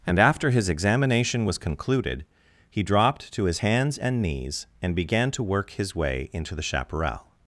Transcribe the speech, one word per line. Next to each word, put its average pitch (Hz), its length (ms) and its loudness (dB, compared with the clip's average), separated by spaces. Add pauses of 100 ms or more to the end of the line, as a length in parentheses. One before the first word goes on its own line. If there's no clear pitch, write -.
And 87 120 2
after 139 320 4
his 117 200 2
examination 117 760 2
was 92 140 0
concluded, 73 680 -2 (460)
he 107 120 -2
dropped 104 520 2
to 104 100 -2
his 85 160 0
hands 127 400 0
and 123 240 -2
knees 69 460 -4 (160)
and 90 120 0
began 110 380 0
to 127 100 -6
work 98 280 -2
his 98 240 -6
way 69 380 -2
into 80 220 -6
the 76 80 -6
chaparral. 71 640 -4 (240)